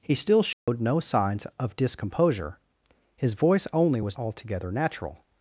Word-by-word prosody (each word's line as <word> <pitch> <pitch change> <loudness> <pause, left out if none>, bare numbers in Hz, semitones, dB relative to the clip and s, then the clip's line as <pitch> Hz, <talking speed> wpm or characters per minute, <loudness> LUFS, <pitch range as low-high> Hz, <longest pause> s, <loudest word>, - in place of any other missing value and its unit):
He 150 - 0
still 215 - +4
showed 120 - -2
no 120 +8 +2
signs 100 -9 0
of 125 -6 -4
discomposure 125 - 0 0.6
his 120 -5 +1
voice 175 - +3
only 160 -7 +3
was 100 -2 -5
altogether 105 -5 -7
natural. 155 +6 -4
120 Hz, 145 wpm, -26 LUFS, 105-160 Hz, 0.6 s, still